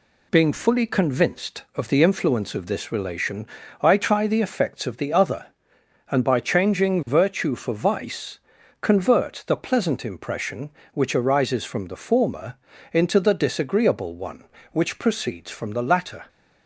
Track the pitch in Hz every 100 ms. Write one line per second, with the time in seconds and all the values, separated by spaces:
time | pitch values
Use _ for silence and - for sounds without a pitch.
0 | _ _ _ 170 160 143 - 240 226 -
1 | 170 131 175 - - - - - 120 139
2 | 165 196 170 120 101 104 87 98 - 110
3 | 92 87 - 101 - - - - 151 202
4 | - 208 214 220 202 - 120 - 135 110
5 | 143 165 175 92 - _ _ _ _ _
6 | _ 131 127 123 - 180 196 180 190 185
7 | 135 143 190 - 156 123 - 107 165 220
8 | 247 - - - _ _ _ _ - 208
9 | 185 214 87 - - 143 - 254 170 127
10 | 117 92 - 98 - 101 147 _ - -
11 | 135 131 123 139 127 123 - 113 92 90
12 | - 240 190 80 - - _ - - 165
13 | 170 202 196 185 131 - 139 202 226 101
14 | 90 87 90 - - - - 156 165 -
15 | 233 208 - 85 - - 110 110 120 180
16 | - 85 - _ _ _